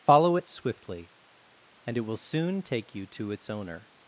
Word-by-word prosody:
Follow 155 +4 +10
it 180 - +1
swiftly, 90 -8 -6 0.7
and 120 0 -3
it - - +2
will 110 0 -4
soon 170 - -1
take 120 - -4
you 100 -1 -7
to 105 +1 -7
its 105 - -7
owner." 100 -6 -8
115 Hz, 175 wpm, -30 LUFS, 105-155 Hz, 0.7 s, Follow